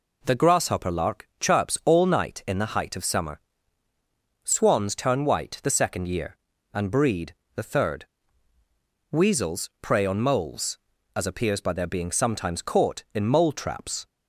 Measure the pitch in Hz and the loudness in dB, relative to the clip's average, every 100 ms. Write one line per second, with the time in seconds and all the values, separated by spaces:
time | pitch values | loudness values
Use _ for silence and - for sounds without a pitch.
0 | _ _ - 127 160 175 - 101 92 85 | _ _ -2 2 4 4 2 -2 -2 -2
1 | 87 - - _ - 160 - - - 165 | -2 -4 -18 _ 2 2 2 -2 4 4
2 | 185 151 82 - - 95 107 - 80 95 | 4 2 0 -8 -4 -2 -2 -4 -4 -6
3 | - 101 78 73 _ _ _ _ _ _ | -2 -2 -4 -10 _ _ _ _ _ _
4 | _ _ _ _ - - 214 131 101 - | _ _ _ _ -4 2 4 4 0 -2
5 | 131 127 147 95 71 - 139 - 120 90 | 0 0 2 0 -2 -6 -2 0 0 -2
6 | 90 87 73 - _ _ _ 104 101 127 | -4 -4 -6 -12 _ _ _ -4 0 2
7 | 147 90 80 _ _ - - 147 95 71 | 2 0 -6 _ _ -12 -4 0 0 -4
8 | - _ _ _ _ _ _ _ _ _ | -14 _ _ _ _ _ _ _ _ _
9 | _ 147 202 165 87 85 - _ - 113 | _ 2 2 2 -2 -4 -10 _ 0 2
10 | 95 98 127 127 78 60 - - _ _ | 2 0 2 0 -2 -6 -8 -8 _ _
11 | _ - 92 - 113 101 95 90 87 92 | _ -6 -4 -2 -2 0 -2 -2 -2 -2
12 | 87 - 120 104 90 85 - 202 135 - | -2 -2 -2 -2 -4 -6 -2 0 0 -2
13 | _ 107 104 151 170 - - - - - | _ -4 2 2 2 0 -8 -8 -10 -10
14 | - _ | -12 _